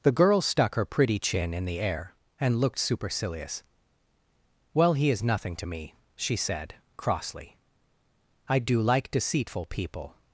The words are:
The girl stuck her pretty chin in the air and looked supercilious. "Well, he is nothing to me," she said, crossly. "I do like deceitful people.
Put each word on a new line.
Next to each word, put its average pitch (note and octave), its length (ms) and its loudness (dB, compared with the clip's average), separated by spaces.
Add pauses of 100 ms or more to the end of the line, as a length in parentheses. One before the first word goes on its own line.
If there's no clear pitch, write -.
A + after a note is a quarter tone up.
The C#3+ 80 6
girl F3+ 300 6
stuck - 340 2
her G#2+ 100 2
pretty A2 340 2
chin F2 340 -2
in F2+ 120 -2
the F2 140 -4
air F#2 360 -4 (240)
and A#2+ 200 2
looked B2+ 200 0
supercilious. E2+ 840 -4 (1080)
"Well, E3 200 4
he C#3+ 180 4
is G#2 100 0
nothing G#2+ 360 0
to - 80 -8
me," D#2+ 280 -8 (220)
she - 200 -2
said, D#2+ 400 -6 (200)
crossly. - 640 -6 (880)
"I C3+ 120 2
do A#2+ 200 0
like A#2+ 300 2
deceitful G#2+ 560 -2
people. D#2 500 -8 (180)